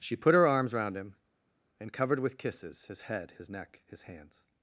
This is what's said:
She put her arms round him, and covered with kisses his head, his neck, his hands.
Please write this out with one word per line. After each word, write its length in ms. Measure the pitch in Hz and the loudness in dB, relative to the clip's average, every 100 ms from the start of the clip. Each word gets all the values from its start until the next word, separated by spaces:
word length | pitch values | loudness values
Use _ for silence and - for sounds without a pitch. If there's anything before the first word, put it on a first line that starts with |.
She 140 | - | -6
put 180 | 117 156 | 2 6
her 140 | 175 165 | 8 6
arms 260 | 135 127 | 4 2
round 240 | 117 104 95 | -2 -2 -4
him, 180 | 98 95 _ _ _ _ _ _ | -10 -18 _ _ _ _ _ _
and 100 | 107 | -12
covered 300 | - 131 139 | -4 0 2
with 160 | 127 131 | 0 -4
kisses 520 | 123 - 85 71 - | -8 -8 -14 -16 -16
his 160 | 98 | -16
head, 320 | - 107 85 - | -8 -8 -8 -16
his 120 | 87 | -14
neck, 340 | 98 85 - _ | -12 -12 -18 _
his 160 | 104 | -20
hands. 440 | - 85 73 - _ _ | -16 -18 -20 -20 _ _